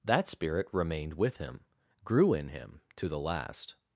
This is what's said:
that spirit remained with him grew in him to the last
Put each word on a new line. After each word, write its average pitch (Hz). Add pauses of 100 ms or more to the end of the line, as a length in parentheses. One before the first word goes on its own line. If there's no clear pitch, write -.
that 120
spirit 82
remained 78
with 110
him - (380)
grew 143
in 73
him 76 (140)
to -
the 76
last 78 (200)